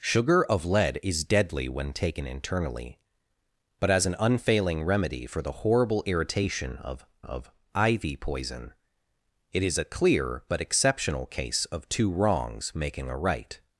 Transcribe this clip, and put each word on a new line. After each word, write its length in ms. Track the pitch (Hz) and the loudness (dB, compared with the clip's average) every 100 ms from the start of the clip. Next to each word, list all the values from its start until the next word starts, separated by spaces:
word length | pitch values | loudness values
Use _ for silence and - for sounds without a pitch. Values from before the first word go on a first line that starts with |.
Sugar 420 | - 113 120 180 | 2 2 4 4
of 220 | - 101 | 4 2
lead 340 | 87 101 82 - | 4 4 4 0
is 220 | 98 80 | -2 -2
deadly 460 | 78 104 92 73 64 | 4 4 4 -2 -4
when 240 | 65 69 | -4 -6
taken 340 | - 87 76 67 | -2 -2 -2 -8
internally, 720 | 67 - 90 78 60 60 - _ _ _ _ _ _ _ _ | -8 -4 -2 -2 -4 -10 -16 _ _ _ _ _ _ _ _
but 100 | 95 | 2
as 160 | 95 | 4
an 120 | 95 87 | 2 2
unfailing 640 | 110 123 - 110 92 80 | 2 2 4 2 2 0
remedy 420 | 80 101 82 67 | 2 2 0 -4
for 160 | 62 80 | -6 -6
the 220 | 71 - | -6 -2
horrible 400 | 107 120 120 107 98 | 2 2 4 0 0
irritation 720 | 85 80 104 98 - 67 55 | 0 0 0 -2 -2 -6 -8
of 280 | 57 65 - _ | -10 -10 -14 _
of 300 | - 62 - _ _ | -10 -10 -10 _ _
Ivy 420 | 98 110 113 82 69 | 2 2 2 -2 -6
poison 580 | - 67 64 60 60 _ _ _ _ _ _ _ _ - | -6 -4 -6 -10 -14 _ _ _ _ _ _ _ _ -2
it 80 | |
is 140 | 95 82 | 0 -2
a 80 | 80 | -4
clear 580 | - 180 107 65 62 _ | 0 2 4 0 -6 _
but 100 | 85 | -6
exceptional 680 | - - 135 135 - 69 65 | -2 2 2 0 -4 -4 -6
case 380 | - 64 - - | -6 -4 -4 -4
of 200 | 85 - | -8 -6
two 240 | - 104 | 0 0
wrongs 600 | 87 107 82 58 53 - 80 | 2 2 2 -2 -8 -8 -4
making 320 | 76 - 65 | -4 -4 -8
a 80 | 65 | -2
right. 460 | 90 76 - - _ | -2 -2 -6 -18 _